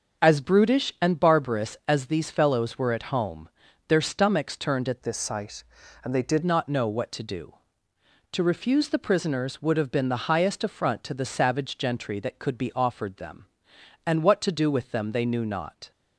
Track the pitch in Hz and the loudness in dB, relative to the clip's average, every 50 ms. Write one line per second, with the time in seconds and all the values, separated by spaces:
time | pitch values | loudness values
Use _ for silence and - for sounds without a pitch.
0 | _ _ _ _ 165 160 156 143 131 - 185 202 220 214 254 277 - - - _ | _ _ _ _ 6 6 6 4 2 4 4 4 6 6 4 0 0 -4 -2 _
1 | 175 175 180 139 - 165 160 156 135 123 117 107 107 - - - _ - 151 143 | 0 0 2 4 4 6 6 4 2 0 -2 -2 -2 -6 -8 -8 _ 0 0 0
2 | 131 - 156 160 156 - - - 151 147 135 120 117 117 - - 131 123 117 113 | 0 -2 -2 -2 -2 -2 0 2 2 4 2 2 0 -2 -4 -4 -2 -2 -2 -2
3 | - - 135 127 110 95 82 78 78 - _ _ _ - _ _ _ - 160 156 | -4 -4 -2 -2 -2 -4 -6 -12 -16 -18 _ _ _ -20 _ _ _ 2 2 2
4 | 143 - - - 202 208 202 156 139 - - _ - 156 139 127 123 131 123 _ | 2 0 0 0 2 2 2 0 -2 -4 -10 _ -2 -2 -2 0 -2 -4 -4 _
5 | _ 117 110 - - - 117 104 104 104 - - - _ _ - - - - - | _ -6 -6 -6 -6 -6 -6 -6 -6 -8 -14 -18 -18 _ _ -20 -20 -20 -20 -12
6 | - 127 127 131 120 - 156 156 160 180 170 165 - - 143 135 120 107 104 117 | -8 -2 -2 -2 0 2 0 0 2 2 0 0 0 0 -2 0 0 0 -2 -4
7 | 113 - - - 113 107 101 85 76 - - _ _ _ _ _ _ _ _ _ | -4 -6 -8 -12 -10 -8 -8 -10 -10 -12 -18 _ _ _ _ _ _ _ _ _
8 | _ _ _ _ _ _ - - 175 175 165 - - 240 262 294 294 - - 294 | _ _ _ _ _ _ -4 0 0 0 0 0 0 2 2 2 2 0 -2 -4
9 | - - 196 170 - 165 139 127 127 135 - - 143 156 156 156 151 123 - 143 | 0 0 0 2 2 -2 -2 -2 -4 -6 -8 -4 0 0 2 2 0 0 -2 -2
10 | 131 127 127 117 - - 160 165 180 202 - - - 202 - - 180 143 113 - | 0 0 -2 -2 0 0 2 2 2 0 0 -2 -6 -6 -4 -2 -2 -2 -2 -2
11 | - - 143 127 135 - - - 139 127 123 139 135 - - - - 123 123 117 | -6 -10 -6 -6 -6 -6 0 2 2 2 2 0 -4 -6 -8 -4 -2 -2 -2 -4
12 | - - 104 101 98 127 _ _ - 143 131 110 131 117 - 131 127 123 - - | -6 -6 -6 -6 -6 -8 _ _ -6 -6 -4 -2 -6 -4 -2 0 -2 -2 -2 -4
13 | 113 101 95 - 85 80 85 - 95 _ _ _ _ _ - - - - _ _ | -8 -8 -8 -10 -14 -14 -14 -18 -20 _ _ _ _ _ -20 -20 -20 -20 _ _
14 | _ 170 160 160 156 185 208 - - 202 170 151 156 151 143 127 - _ - 113 | _ 0 0 2 4 4 2 2 0 -6 -2 0 0 2 0 0 -2 _ -6 -4
15 | 107 107 110 123 120 120 117 120 117 107 101 92 80 - _ _ - - _ _ | -4 -2 -2 -2 -2 0 -2 -2 -2 -4 -4 -6 -8 -10 _ _ -20 -20 _ _
16 | _ _ _ | _ _ _